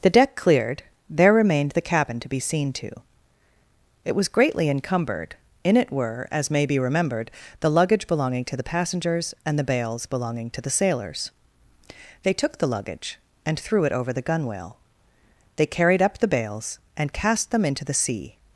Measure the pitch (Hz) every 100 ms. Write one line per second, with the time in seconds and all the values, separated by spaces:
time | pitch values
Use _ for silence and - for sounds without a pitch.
0 | 190 226 269 - 180 139 113 139 - _
1 | _ 156 185 220 214 147 143 165 - 170
2 | 143 117 - 135 - 156 143 127 - -
3 | _ _ _ _ _ _ _ _ _ _
4 | - - 196 - 277 - 156 143 - 185
5 | 151 85 80 - _ _ 180 233 - 139
6 | 117 117 - 151 143 147 143 139 127 156
7 | 165 113 113 - - - 156 160 180 214
8 | - 160 131 127 123 123 - 170 175 180
9 | 170 170 165 - 156 151 139 127 117 117
10 | - 131 120 117 117 - 127 - 196 135
11 | 98 - - _ _ _ _ _ _ -
12 | - - 190 190 302 - 147 107 101 87
13 | - - _ _ - 156 - 214 151 120
14 | 123 127 - 165 131 101 87 - _ _
15 | _ _ _ _ _ - 156 - 170 185
16 | 196 - 214 139 107 107 - - _ -
17 | 147 - 208 226 - 233 170 135 139 139
18 | - 113 69 _ _